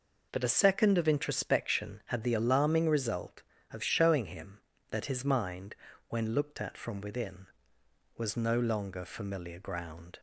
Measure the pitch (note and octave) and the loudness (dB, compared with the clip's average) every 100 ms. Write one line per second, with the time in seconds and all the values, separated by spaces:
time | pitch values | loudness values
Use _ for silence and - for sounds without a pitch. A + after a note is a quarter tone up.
0 | _ _ _ B2 B2 - G3 F#3+ G#3 F#3+ | _ _ _ -2 0 6 4 6 4 6
1 | D#3 D3 - - - B2+ - - F#2+ G2 | 4 2 0 -4 2 0 2 -4 -4 -10
2 | - A#2+ A#2 A2+ A#2 C3+ D3+ D#3+ E3 D3+ | -6 -2 0 2 4 4 4 4 4 2
3 | B2 F#2 F#2+ - _ _ _ A2+ - - | 0 -4 -6 -14 _ _ _ -8 -4 2
4 | E3 D3+ F2+ E2+ F#2+ G2+ _ _ _ A2 | 4 4 0 -8 -12 -18 _ _ _ -6
5 | - B2+ C3+ C3+ F#2 F2+ G2 - - - | -4 -4 0 0 0 -6 -10 -14 -20 -20
6 | _ A#2 A2 A2+ - - G#2 - - G2+ | _ -4 0 0 -2 -6 -8 -6 -6 -6
7 | G2+ A#2 G2+ F2 F#2+ _ _ _ _ _ | -6 -6 -6 -8 -18 _ _ _ _ _
8 | _ - A2+ A#2 A2+ A#2 A#2 G#2+ G2 F#2 | _ -6 -4 0 0 2 2 0 -2 -6
9 | F2+ - G2+ F#2+ F2 F2 - F2 E2+ E2 | -8 -6 -6 -4 -6 -10 -6 -6 -6 -10
10 | E2+ - | -14 -16